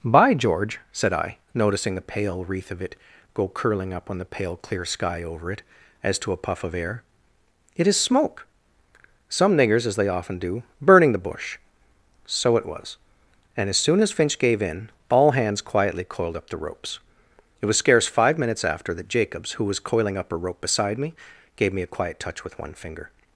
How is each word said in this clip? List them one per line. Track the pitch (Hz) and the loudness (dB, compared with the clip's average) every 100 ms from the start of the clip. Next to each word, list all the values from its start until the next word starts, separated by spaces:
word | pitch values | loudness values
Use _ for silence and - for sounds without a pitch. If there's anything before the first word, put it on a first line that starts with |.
'By | 120 127 254 | 6 6 6
George!' | 165 113 82 107 - _ | 4 2 0 -2 -6 _
said | - 101 | -2 0
I, | 85 85 - _ | 0 -4 -10 _
noticing | 120 104 98 107 | 0 0 0 -4
the | 92 | -6
pale | - 101 104 90 | -6 -4 -4 -6
wreath | 90 95 - | -6 -8 -8
of | 90 | -10
it | 95 - - - _ | -10 -12 -20 -20 _
go | - 95 | -4 -4
curling | - 117 101 95 | 0 0 0 -4
up | 90 - | -8 -8
on | 92 | -10
the | |
pale | 90 - 92 90 | -8 -6 -6 -6
clear | - 95 | -8 -8
sky | 87 - 92 85 | -6 -4 -4 -4
over | 85 82 85 | -8 -8 -8
it, | 104 _ _ _ _ | -8 _ _ _ _
as | 107 95 | -2 -2
to | - | -2
a | 90 | -4
puff | - 90 | -4 -4
of | 87 | -4
air, | 87 85 117 _ _ _ _ _ _ _ - | -6 -6 -8 _ _ _ _ _ _ _ 0
'it | |
is | 180 196 | 0 2
smoke! | - 254 311 - - _ _ _ _ _ _ _ _ | 2 2 0 -6 -20 _ _ _ _ _ _ _ _
Some | - 190 | 2 4
niggers, | 170 117 113 | 6 4 4
as | 117 | 0
they | 98 101 | 0 0
often | 90 - 92 | -2 -6 -6
do, | 90 107 - _ | -6 -6 -10 _
burning | 143 185 151 | 8 8 8
the | 101 | 2
bush!' | 90 - - - _ _ _ _ _ _ | -4 -8 -12 -14 _ _ _ _ _ _
"So | - - 123 117 | -8 0 2 2
it | |
was; | - 82 - - _ _ _ _ _ | 0 -12 -12 -20 _ _ _ _ _
and | - 101 | -4 -2
as | 98 | 2
soon | - 185 | 2 2
as | 214 | 2
Finch | - 151 - | 2 0 2
gave | 123 110 | 2 2
in, | 95 82 110 _ _ | -2 -4 -12 _ _
all | 123 147 | 6 6
hands | 127 107 104 | 4 0 -2
quietly | - 104 98 82 | 0 0 2 -2
coiled | 87 - 85 | -8 -6 -6
up | 82 - | -6 -10
the | 80 | -10
ropes. | 78 - - - _ _ _ _ _ _ | -8 -10 -14 -14 _ _ _ _ _ _
It | 104 | 0
was | 107 | 2
scarce | - 120 - | 4 4 4
five | - 117 160 | 2 2 2
minutes | 120 110 | -2 -2
after, | 87 78 - | -4 -4 -6
that | 85 87 | -8 -4
Jacobs, | 120 104 82 - | -2 -2 -6 -10
who | - | -4
was | 104 98 | -4 -4
coiling | - 113 104 95 | -2 0 0 -4
up | - | -6
a | |
rope | 85 90 87 | -4 -6 -6
beside | 92 - 101 110 | -4 0 0 -2
me, | 151 - - - _ | -6 -10 -20 -20 _
gave | - 101 | -2 0
me | 95 | 0
a | 87 | -6
quiet | - 87 - | -4 -6 -6
touch | - - | -10 -10
with | - - | -14 -12
one | 76 | -14
finger. | 80 85 80 - _ _ | -12 -14 -14 -16 _ _